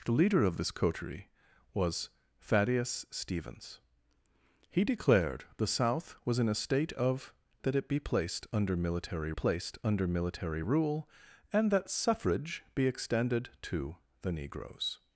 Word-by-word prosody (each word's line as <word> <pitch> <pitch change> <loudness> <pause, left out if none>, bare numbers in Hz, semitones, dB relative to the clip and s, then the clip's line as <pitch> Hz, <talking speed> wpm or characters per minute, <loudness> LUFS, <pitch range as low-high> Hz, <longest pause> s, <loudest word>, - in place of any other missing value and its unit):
The - - 0
leader 180 - +6
of 90 -4 +2
this - - -1
coterie - - -2 0.4
was 85 -3 0 0.3
Thaddeus 120 +4 +2
Stevens. 80 -10 -6 0.9
He 180 - +3
declared 245 +1 +3
the - - +1
South 120 +8 +1
was 120 0 +1
in 115 -2 +3
a 105 - +1
state 140 +7 +1
of 130 +1 -1 0.3
that 135 +1 +1
it 140 - 0
be 145 0 +1
placed 85 - -1
under 100 -4 +1
military 85 -2 -2
placed 80 - -1
under 100 -3 +2
military 85 -2 -2
rule 150 - +1 0.4
and 210 0 +4
that 195 -1 +3
suffrage 170 -8 0
be 135 -2 +3
extended 120 -1 0
to 80 -1 -5 0.3
the 90 - -2
negroes. 70 -4 -5
120 Hz, 140 wpm, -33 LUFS, 90-145 Hz, 0.9 s, leader